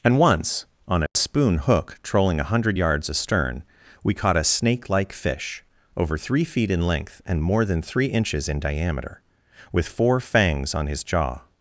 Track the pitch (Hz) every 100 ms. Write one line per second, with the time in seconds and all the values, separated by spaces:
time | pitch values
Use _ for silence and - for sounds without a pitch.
0 | - 131 165 85 - - - _ - 90
1 | 76 - - 143 135 82 - 95 - -
2 | - 104 95 80 71 113 113 92 85 76
3 | - 73 - 101 65 62 - _ - -
4 | - 104 101 82 76 - 117 123 - 98
5 | 95 - 82 65 - - _ _ _ -
6 | 82 80 - 135 170 127 104 90 87 80
7 | - - - 85 82 107 104 85 - -
8 | 131 113 110 73 73 73 71 73 87 69
9 | 62 - _ _ _ - - 87 - -
10 | 120 127 - 113 92 71 69 - 73 73
11 | - 87 69 62 _ _